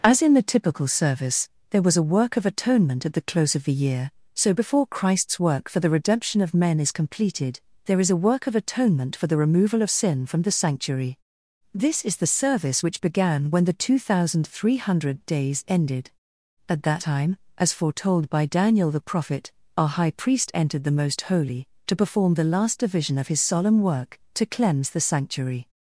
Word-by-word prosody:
As 245 +8 +7
in 305 -2 +7
the 265 - +7
typical 170 - 0
service 130 -3 +1 0.2
there 205 -3 +2
was 180 -2 +5
a 165 -3 +2
work 225 +8 +2
of 235 -4 0
atonement 190 - +1
at 155 - -3
the 160 -2 -4
close 155 -4 +2
of 145 -3 -4
the 145 - 0
year, 135 -1 -2 0.2
so 210 - +3
before 265 +8 +1
Christ's 190 -1 0
work 160 -6 0
for - - -1
the 170 -2 +1
redemption 210 +7 +1
of 180 -2 -2
men 175 -2 +3
is 145 -1 +1
completed, 155 - -3 0.3
there 190 -2 +1
is 190 0 +3
a 190 - +4
work 230 +10 +1
of 260 - -2
atonement 185 - 0
for 175 - -3
the 160 -1 +1
removal 185 +9 +3
of 205 - 0
sin 160 - +1
from 165 +6 -2
the 205 - -1
sanctuary. 135 -6 -1 0.6
This 290 +10 0
is 210 -5 0
the 170 -3 0
service 195 - +1
which 170 +1 -3
began 170 -5 0
when 175 +2 +3
the 180 - +2
two 260 +10 +1
thousand 175 - 0
three 230 +6 0
hundred 160 - -2
days 140 -4 -2
ended. 145 -9 -1 0.6
At 165 -4 -2
that 155 +1 0
time, 155 +4 -2 0.2
as 180 -3 +3
foretold 165 0 -1
by 150 +1 0
Daniel 185 +2 +2
the 150 0 -2
prophet, 145 -3 -5 0.3
our 160 - +3
High 160 +2 0
Priest 255 - 0
entered 155 -3 -1
the 145 0 0
most 145 -1 -1
holy, 135 -8 -3 0.2
to 195 - 0
perform 195 -1 +1
the 165 -1 +1
last 210 +6 0
division 175 - -1
of 135 -1 -4
His 155 -3 +1
solemn 205 +6 +3
work, 155 -11 -2 0.2
to 225 - 0
cleanse 165 - 0
the 165 -4 -1
sanctuary. 130 -5 -3
170 Hz, 195 wpm, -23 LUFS, 145-200 Hz, 0.6 s, As